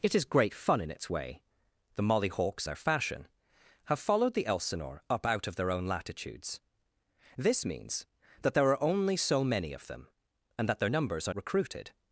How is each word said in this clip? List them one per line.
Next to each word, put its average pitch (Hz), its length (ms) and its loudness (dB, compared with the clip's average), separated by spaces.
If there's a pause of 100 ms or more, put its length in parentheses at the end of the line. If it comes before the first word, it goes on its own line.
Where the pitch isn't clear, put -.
It 208 140 2
is 175 100 4
great 120 300 4
fun 143 260 2
in 78 80 -4
its - 220 -8
way. 67 320 -4 (500)
The - 80 -2
mollyhawks 101 680 0
their 76 140 -6
fashion, - 500 -2 (580)
have 147 140 -2
followed 226 340 2
the 185 140 0
Elsinore 82 640 -4
up 117 160 0
out 113 200 0
of 90 120 -6
their 92 140 0
own 90 160 0
latitudes. - 760 -8 (760)
This 190 280 0
means 60 400 -6 (380)
that 131 100 2
there 139 160 6
are 135 120 4
only 190 360 2
so 139 260 2
many 98 300 0
of - 140 -14
them 64 200 -12 (500)
and 110 120 0
that 107 100 0
their 104 100 2
numbers 107 400 0
are 92 80 -4
recruited. - 560 -4 (220)